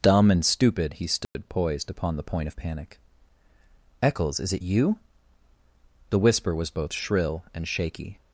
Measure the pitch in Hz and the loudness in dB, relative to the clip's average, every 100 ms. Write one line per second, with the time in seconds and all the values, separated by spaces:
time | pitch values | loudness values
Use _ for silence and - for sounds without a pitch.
0 | 98 101 104 90 82 - 123 95 78 - | 6 6 6 4 2 2 2 2 -4 -4
1 | 87 - - - - 95 85 73 - - | -6 -6 -6 -12 -6 -2 -2 -2 -6 -6
2 | 87 76 - 87 76 - 85 78 76 - | -4 -4 -4 -4 -4 -6 -8 -8 -10 -20
3 | _ _ _ _ _ _ _ _ _ _ | _ _ _ _ _ _ _ _ _ _
4 | 135 - 78 69 87 92 90 101 151 220 | 0 0 -4 -2 -4 -4 0 2 2 0
5 | _ _ _ _ _ _ _ _ _ _ | _ _ _ _ _ _ _ _ _ _
6 | _ 101 113 113 - 82 82 82 76 - | _ 4 4 4 -2 -4 -4 -4 -6 -8
7 | - 98 80 80 - 85 82 - 82 - | -2 0 0 -4 -10 -10 -6 -4 -4 -6
8 | - 98 _ | -14 -14 _